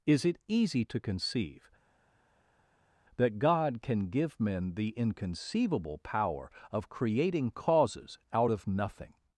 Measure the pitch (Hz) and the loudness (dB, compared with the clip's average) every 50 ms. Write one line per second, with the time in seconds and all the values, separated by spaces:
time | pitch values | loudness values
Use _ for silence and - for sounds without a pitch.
0 | _ 151 151 131 - 175 170 - _ - 214 233 233 185 - 127 113 - - 113 | _ 4 2 4 4 0 -2 -2 _ 0 2 2 2 2 2 0 0 0 -4 -4
1 | - 113 95 87 - - - 127 98 76 67 - _ - _ _ _ _ _ _ | -2 -2 -2 -2 -4 -2 -2 -2 -2 -2 -6 -16 _ -20 _ _ _ _ _ _
2 | _ _ _ _ _ _ _ _ _ _ _ _ _ _ _ _ _ _ _ _ | _ _ _ _ _ _ _ _ _ _ _ _ _ _ _ _ _ _ _ _
3 | _ _ _ - 123 120 107 104 131 156 170 165 156 151 120 113 - - 117 104 | _ _ _ 2 2 2 2 2 2 4 4 4 2 0 -2 -4 -4 -2 0 0
4 | 98 90 95 135 165 156 - - 110 104 95 90 92 92 85 104 110 110 - 120 | 0 0 0 0 0 -2 0 0 0 0 0 0 -2 -4 -2 -2 -4 -2 -2 0
5 | 117 113 101 - 101 92 85 - - - - 220 247 214 156 110 80 78 76 - | -2 -2 -2 -2 -4 -6 -6 -6 -8 -4 -2 0 0 0 0 -2 -2 -6 -10 -10
6 | _ - - 107 107 92 76 67 67 - - - - - - 107 - _ - - | _ -6 -2 -2 0 0 -2 -4 -10 -14 -18 -20 -16 -6 -6 -6 -6 _ -6 -2
7 | 131 113 107 120 160 190 175 160 131 117 - - - - 165 160 143 113 - - | 0 0 2 2 0 0 0 0 -2 -2 -4 -2 0 4 4 4 4 4 0 -10
8 | - - - _ _ _ - 113 120 120 113 95 - 101 95 98 101 98 - - | -16 -18 -20 _ _ _ 0 2 2 2 2 0 -2 -4 -2 -2 -2 -4 -6 -12
9 | - - _ _ _ _ _ | -18 -18 _ _ _ _ _